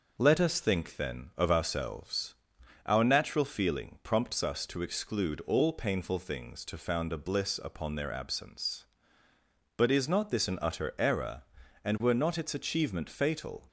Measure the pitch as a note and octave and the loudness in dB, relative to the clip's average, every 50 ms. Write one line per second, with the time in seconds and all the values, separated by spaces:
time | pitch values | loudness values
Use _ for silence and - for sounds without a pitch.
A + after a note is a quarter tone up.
0 | _ _ _ - A#2 C#3+ D#3 E3 F3+ D#3+ - - - A2+ G2 E2+ D2+ - - - | _ _ _ 4 6 6 6 6 4 0 0 0 2 4 2 2 0 -4 -6 -6
1 | D2 B1+ B1 B1 C2+ - _ - F2 E2 E2+ E2 D#2 - - D2+ C2 A1+ G#1+ A1 | -6 -6 -6 -8 -12 -12 _ 0 4 4 4 4 4 0 -4 -4 -4 -4 -8 -10
2 | - - - - - - - _ _ _ _ _ - - - - _ - G#2 A2 | -12 -8 -8 -8 -8 -8 -14 _ _ _ _ _ -20 -20 -20 -14 _ 2 4 4
3 | A2+ B2 C3+ D3 D3 - - D3+ C#3 - - - G2 F2 D2 C2+ A1 - - - | 6 6 6 4 4 2 0 0 0 0 0 0 2 2 2 0 -6 -8 -14 -18
4 | _ - A2+ A2+ A#2+ - - - - D2+ C#2 - - - - F2 F2 - - - | _ 2 2 2 2 0 -4 -2 -2 -2 -2 -4 -8 -8 -4 -6 -4 -4 -4 -8
5 | - - G#2+ G#2 F#2+ D#2+ D2+ - - - G2 B2 D3+ D#3+ D#3+ - - G#2 F#2+ F#2 | -6 -4 0 0 2 0 0 -2 -2 0 2 4 4 2 0 -2 -2 0 0 0
6 | E2+ - F#2+ F2 - - D2+ B1+ A#1+ A#1+ - - - - - E2+ - - E2+ E2+ | 0 -2 -2 -2 -2 -4 -6 -6 -6 -12 -14 -12 -12 -10 -12 -8 -4 -2 -2 0
7 | E2 E2 E2 D2+ D2+ F#2 F#2+ G2+ G2 - - - - - - - D#2 D#2 D2+ D2+ | 0 -2 -4 -6 -2 0 0 0 0 0 -4 -6 -8 -10 -8 -6 -6 -4 -4 -4
8 | D2 C2+ A1+ C2 B1+ B1 - - - - - - - - - - - _ _ _ | -4 -4 -6 -6 -6 -6 -8 -8 -8 -12 -14 -8 -8 -8 -8 -8 -16 _ _ _
9 | _ _ _ _ _ _ _ _ _ _ _ _ _ _ _ - A#2 A#2+ C3+ C#3 | _ _ _ _ _ _ _ _ _ _ _ _ _ _ _ 2 4 4 4 2
10 | B2+ C#3+ F3 G3+ G#3+ G#3 - G#2+ - - F#2+ - - E2 - - D#2 C2 - - | 2 2 0 0 2 0 -2 -2 0 -2 -2 0 0 -2 -2 -2 -4 -4 -2 0
11 | A2+ C#3 C3 E2 A#1+ G#1+ A1+ - - _ - - - - - - _ G#2 G#2+ G#2 | 0 2 2 0 -2 -4 -6 -10 -14 _ -20 -20 -20 -20 -20 -8 _ -2 -2 2
12 | A2+ B2 A#2+ A#2+ C#3+ E3+ E3 E3+ D#3 - - C#3 - - - E3 D#3+ A#2+ G2 F2 | 4 4 4 4 2 0 0 -2 -6 -4 -6 -6 -6 -2 0 0 0 2 0 -4
13 | D#2 - - - C#3 D3+ D#3+ D#3 - - G1+ - - - | -4 -4 -4 -2 0 0 0 -2 -6 -10 -10 -10 -14 -16